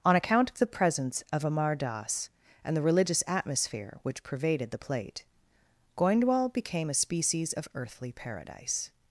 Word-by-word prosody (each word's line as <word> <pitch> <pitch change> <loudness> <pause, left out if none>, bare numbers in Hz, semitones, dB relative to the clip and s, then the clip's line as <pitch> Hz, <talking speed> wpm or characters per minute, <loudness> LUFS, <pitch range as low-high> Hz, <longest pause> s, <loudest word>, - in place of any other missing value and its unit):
On 180 0 +7
account 225 +8 +4
of - - -21
the 245 - +4
presence 160 - 0
of 155 0 -1
Amar 150 0 +1
Das 115 -7 -3 0.3
and 155 - -2
the 155 - +1
religious 170 +1 +4
atmosphere 140 - -2
which 130 0 -6
pervaded 140 -3 -2
the - - -7
plate, - - -6 0.7
Goindwal 245 +7 +4
became 170 -10 -3
a 140 - -4
species 165 +1 +2
of 150 0 -7
earthly 125 -1 -9
paradise. - - -5
160 Hz, 150 wpm, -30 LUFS, 140-180 Hz, 0.7 s, On